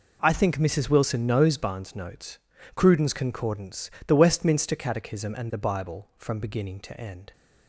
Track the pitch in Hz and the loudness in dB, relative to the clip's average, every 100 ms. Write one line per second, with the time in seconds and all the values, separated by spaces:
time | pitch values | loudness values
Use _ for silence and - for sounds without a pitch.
0 | _ _ 156 165 190 139 151 - 117 143 | _ _ 0 4 0 2 0 0 2 4
1 | 139 117 120 123 160 143 101 95 95 104 | 4 -2 2 4 4 2 -4 -6 -10 -12
2 | 90 87 - - _ _ - - 185 160 | -12 -14 -18 -20 _ _ -16 4 6 6
3 | 147 - 127 - 113 104 95 - - - | 2 -2 -6 -4 -6 -6 -10 -14 -14 -16
4 | - 147 170 - 170 151 - 151 135 113 | 2 6 6 6 2 0 -2 -4 -4 -6
5 | - 104 104 127 113 110 107 98 95 87 | -8 -8 -8 -8 -8 -4 -2 -4 -6 -12
6 | - _ - 110 110 110 98 98 - - | -16 _ -8 -6 -4 -6 -6 -10 -14 -12
7 | 113 90 101 _ _ _ | -12 -12 -18 _ _ _